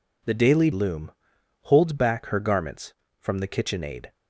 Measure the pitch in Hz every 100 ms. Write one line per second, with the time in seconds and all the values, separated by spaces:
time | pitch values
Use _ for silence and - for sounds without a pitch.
0 | _ _ - 110 117 156 160 95 101 80
1 | 78 _ _ _ _ _ - 143 170 143
2 | 120 113 - 101 104 98 78 50 - _
3 | _ _ - 98 95 - - 92 73 62
4 | - _